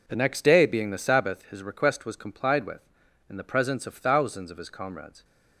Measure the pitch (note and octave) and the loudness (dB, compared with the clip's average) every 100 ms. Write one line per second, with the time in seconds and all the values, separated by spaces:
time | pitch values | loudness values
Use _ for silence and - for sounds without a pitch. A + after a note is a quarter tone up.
0 | _ A2 C3+ - D3 F3 C#3 A2+ G#2+ F#2+ | _ -2 -2 2 6 6 6 2 -4 -4
1 | - C3 G2 F#2 - G2+ G2 - D3 - | 2 2 2 -8 -12 -12 -12 0 0 0
2 | A2+ - G#2+ - C3 C#3+ F#2 E2 _ _ | -10 -10 -14 -4 0 0 -2 -14 _ _
3 | _ _ _ G2 - B2+ B2+ C3 - - | _ _ _ -12 -2 0 0 -4 -8 -4
4 | C3 C#3+ B2+ G2 F2 E2+ E2 - F#2+ E2+ | 2 2 2 -6 -12 -12 -14 -12 -12 -10
5 | D2+ - _ _ _ _ | -16 -20 _ _ _ _